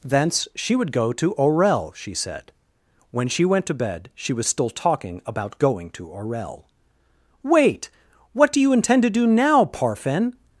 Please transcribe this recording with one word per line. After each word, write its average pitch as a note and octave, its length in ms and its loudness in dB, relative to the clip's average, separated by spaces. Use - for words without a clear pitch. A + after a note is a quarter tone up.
Thence C#3 540 0
she - 200 -2
would A#3+ 160 -2
go A#2+ 220 0
to D#3+ 200 -2
Orel, D3 600 2
she - 200 -14
said. - 380 -8
When B2 160 -2
she E3+ 180 0
went F#3+ 220 2
to E3 60 -4
bed, G2+ 420 -6
she - 180 -6
was A2+ 140 -2
still A#2+ 220 -2
talking G2+ 560 -2
about G#2+ 340 -8
going G2 320 0
to F2+ 160 -14
Orel." G2+ 580 -10
"Wait! C#4 460 2
What C#4+ 180 4
do C#4+ 80 0
you C4+ 140 4
intend B3 300 4
to A#3+ 60 2
do A#3 180 2
now, B3 380 4
Parfen?" C#3 680 -4